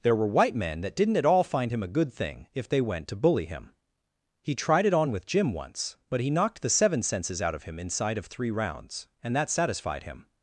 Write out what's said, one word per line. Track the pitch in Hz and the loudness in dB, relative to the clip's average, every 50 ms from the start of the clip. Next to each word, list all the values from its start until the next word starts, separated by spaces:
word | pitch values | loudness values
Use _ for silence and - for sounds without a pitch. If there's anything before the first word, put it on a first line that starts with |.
There | - 117 117 | 4 4 4
were | 107 110 | 4 2
white | 104 104 156 220 - 104 | 2 4 4 4 4 2
men | 117 95 82 78 82 | -2 -2 -2 -2 -4
that | 90 - - | -6 -4 0
didn't | - 208 220 220 | 0 2 2 2
at | 180 135 | 4 4
all | 147 180 185 175 | 6 6 6 4
find | - - 139 123 117 | 2 0 -2 0 0
him | 120 113 | -2 -4
a | 98 90 | -4 -2
good | 95 151 165 131 | 0 0 0 0
thing | - - 101 76 69 62 - _ _ | -2 -4 -4 -4 -4 -10 -18 _ _
if | 135 113 - | -8 -4 0
they | 147 135 | 0 0
went | 127 110 92 82 76 - | 2 0 -2 -4 -4 -8
to | 104 | -4
bully | 98 110 170 165 107 80 | 2 2 2 2 2 -2
him. | 73 82 65 - - _ _ _ _ _ _ _ _ _ _ _ _ _ _ | -4 -8 -10 -12 -14 _ _ _ _ _ _ _ _ _ _ _ _ _ _
He | _ - 139 | _ -6 -6
tried | - - - 156 170 202 | -4 2 2 4 4 4
it | 208 | 4
on | 175 160 156 143 | 4 4 2 2
with | 110 92 - | -2 -4 -4
Jim | - - 190 208 143 | 0 0 2 2 2
once, | 92 76 69 - - - - - - _ _ _ | 0 -4 -8 -10 -10 -10 -10 -10 -10 _ _ _
but | 131 123 | -4 -2
he | 123 139 | 0 0
knocked | 147 165 196 226 _ - | 2 2 0 0 _ -4
the | - 120 | -2 0
seven | - - 214 208 170 123 | 2 4 4 4 4 0
senses | 104 - - 95 87 - 92 87 | 0 -2 -4 -4 -4 -4 -4 -2
out | 95 85 80 | -2 -2 -2
of | 76 - | -4 -8
him | - 80 82 | -10 -8 -8
inside | 90 90 - - 113 107 113 | -8 -6 -4 -2 -2 -2 -2
of | 107 92 | -4 -6
three | - - - 123 117 | -8 -8 -6 -4 -2
rounds, | 107 107 110 90 76 - 55 - - - - _ _ _ | -2 -2 -2 -4 -6 -10 -14 -14 -14 -14 -14 _ _ _
and | - 120 120 | -6 -2 0
that | 139 156 - | 0 0 0
satisfied | - - 170 143 98 - - 82 73 71 - | 0 -2 0 -2 -2 -4 -4 -6 -6 -6 -8
him. | - 67 - - _ _ _ | -12 -14 -14 -18 _ _ _